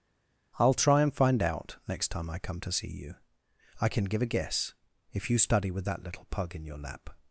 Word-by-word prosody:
I'll 125 +3 +6
try 145 +2 +6
and 150 -1 +3
find 130 -4 +4
out, 80 -4 -3
next - - -1
time 85 -3 -6
I 85 - -6
come 90 -2 -8
to 95 -1 -7
see 90 - -1
you. - - -11 0.6
I 115 - +3
can 110 -2 -1
give 110 +4 -2
a 120 0 -1
guess, 115 - -1 0.4
if 100 +5 -5
you 120 - +4
study 100 -3 +5
with 95 +1 -6
that 95 -3 -4
little 90 -1 -11
pug 90 -3 -5
in 80 -2 -10
your 75 -1 -11
lap." 70 -1 -12
100 Hz, 220 wpm, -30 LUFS, 85-120 Hz, 0.6 s, I'll